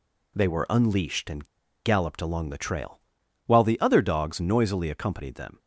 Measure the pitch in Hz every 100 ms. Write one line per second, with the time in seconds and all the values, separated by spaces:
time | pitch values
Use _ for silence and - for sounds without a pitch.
0 | _ _ _ 101 95 82 - 120 117 98
1 | 85 - - 73 - _ _ _ - 101
2 | 82 - 82 82 76 71 - 80 52 -
3 | _ _ _ _ - 117 110 113 254 214
4 | 92 78 78 - 85 117 107 95 82 71
5 | 107 - 69 60 - -